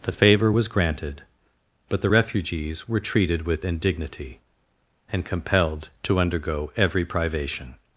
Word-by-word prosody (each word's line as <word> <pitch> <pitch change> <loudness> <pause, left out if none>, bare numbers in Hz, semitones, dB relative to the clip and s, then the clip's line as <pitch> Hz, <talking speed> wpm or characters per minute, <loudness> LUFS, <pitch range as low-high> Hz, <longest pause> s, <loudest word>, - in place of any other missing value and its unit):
The - - -2
favor 105 +1 +6
was 110 +1 +2
granted, 80 -8 -2 0.7
but - - -1
the 100 - +1
refugees 90 -8 0
were 110 -2 0
treated 90 -6 0
with 85 +1 -2
indignity, 80 -6 -4 0.7
and 90 - -3
compelled 80 -3 0
to 95 -2 +1
undergo 80 -4 -2
every 90 -2 +2
privation. 75 -7 -4
85 Hz, 130 wpm, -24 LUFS, 80-100 Hz, 0.7 s, favor